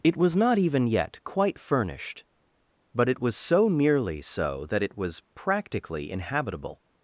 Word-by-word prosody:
It 165 0 +4
was 175 0 +4
not 230 +4 +5
even 145 -10 +3
yet 110 -1 -1
quite 195 0 0
furnished, 105 - -3 0.7
but 120 +1 +3
it 130 - 0
was 120 -3 -1
so 205 +6 +4
nearly 145 - +2
so 70 +2 -2
that 105 +5 -1
it 100 - -3
was 90 -4 -5
practically 195 - -3
inhabitable. 95 -2 -5
130 Hz, 155 wpm, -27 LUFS, -, 0.7 s, not